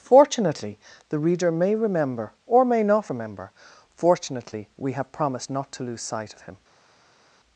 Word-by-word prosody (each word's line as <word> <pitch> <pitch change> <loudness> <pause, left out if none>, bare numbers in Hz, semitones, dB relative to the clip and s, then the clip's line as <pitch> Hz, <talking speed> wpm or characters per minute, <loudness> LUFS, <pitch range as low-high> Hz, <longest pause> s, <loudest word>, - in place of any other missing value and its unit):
Fortunately, 230 - +5 0.3
the 155 - -2
reader 175 +2 +2
may 180 +6 +2
remember, 150 - -2
or 250 +2 +6
may 235 -3 +2
not 210 +1 +2
remember, 105 -5 -9 0.4
fortunately 125 - -1
we 135 0 -4
have 135 0 -6
promised 140 -5 -4
not 135 +1 -6
to 130 - -10
lose 120 -2 -8
sight 110 -1 -7
of - - -25
him. - - -19
150 Hz, 150 wpm, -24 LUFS, -, 0.4 s, or